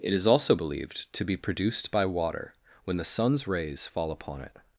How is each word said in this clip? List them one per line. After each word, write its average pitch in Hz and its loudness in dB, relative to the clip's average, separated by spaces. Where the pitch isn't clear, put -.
It 98 0
is 95 0
also 127 8
believed 73 -4
to - -4
be 98 0
produced - -2
by 101 2
water, 85 -2
when 90 -2
the 85 -2
sun's 131 2
rays 80 -2
fall 80 -4
upon 71 -10
it. - -12